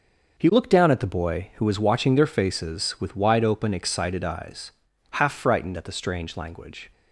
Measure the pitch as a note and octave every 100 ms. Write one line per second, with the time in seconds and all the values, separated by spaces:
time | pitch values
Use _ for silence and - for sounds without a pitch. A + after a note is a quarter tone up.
0 | _ _ _ _ D#3+ A3 - F#3 E3+ C3
1 | G2 F2+ F2 E2 F#2+ - G#2+ G2 G#2+ A#2
2 | C#3 C3 D3 - F#2+ - E2 E2 - -
3 | F#2+ G2 G#2 A2+ A2 G#2+ A2 F2+ - -
4 | F2 F2+ F2 F2 D#2+ - - _ _ _
5 | _ - C#3+ - C3 G#2+ F2+ F2+ - -
6 | - F2+ E2 - D#2+ E2+ - - - _
7 | _